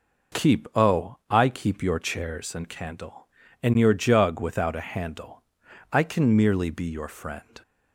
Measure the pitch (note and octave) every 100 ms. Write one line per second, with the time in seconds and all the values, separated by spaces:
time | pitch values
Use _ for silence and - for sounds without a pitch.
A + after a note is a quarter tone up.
0 | _ _ _ - D#3+ A#2 - A2+ G#2+ F2
1 | F2 - _ G#2+ B2+ - A2 F#2 F#2 D#2+
2 | - - E2+ D#2+ - E2+ E2+ - D#2+ E2
3 | D#2+ - _ _ _ _ B2 A#2 A2+ G2+
4 | - A2+ F#2 E2 E2 G2+ E2 D#2+ - F#2+
5 | E2+ D#2 - - _ _ _ - _ C#3+
6 | E3 - C3+ G#2+ G#2+ F#2+ F2 D#2+ E2+ D#2
7 | D2+ - D#2+ D2 _ - _ _ _